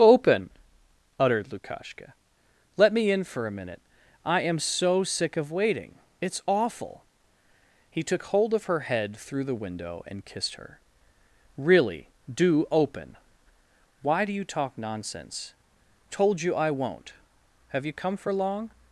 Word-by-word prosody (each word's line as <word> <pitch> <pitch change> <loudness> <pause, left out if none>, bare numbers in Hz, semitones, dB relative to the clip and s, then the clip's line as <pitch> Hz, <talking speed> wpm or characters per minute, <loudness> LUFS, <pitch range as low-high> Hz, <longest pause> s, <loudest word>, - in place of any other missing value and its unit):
'Open!' 250 - +8 0.7
uttered - - +3
Lukashka. - - -12 0.6
'Let 210 +1 +8
me 220 -2 +3
in 195 -1 +1
for 125 -9 -6
a 110 - -4
minute. 95 -4 -11 0.4
I - - +3
am 170 +1 0
so 180 +4 +2
sick 170 -3 -1
of 155 -2 -3
waiting! 200 +4 -1 0.2
It's 180 +1 -3
awful!' 210 +5 -1 0.8
He 165 - -4
took 180 +2 -2
hold 220 +3 +2
of 220 - -2
her 175 -3 +1
head 110 -7 -2
through 135 +5 -6
the 130 -4 -4
window 85 -3 -9
and 100 0 -12
kissed - - -4
her. - - -19 0.7
'Really, 170 +5 +4 0.2
do 160 +2 +4
open!' 155 -3 +1 0.9
'Why 155 +8 +2
do 205 - -5
you 200 0 -4
talk 145 -7 -4
nonsense? 110 -2 -8 0.6
Told 200 -4 +2
you 175 0 0
I 155 0 +1
won't! 135 -4 -6 0.5
Have 135 +1 -4
you 155 - -4
come 185 +5 -4
for 200 +2 -3
long?' 200 +3 -2
170 Hz, 145 wpm, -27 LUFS, 135-195 Hz, 0.9 s, Open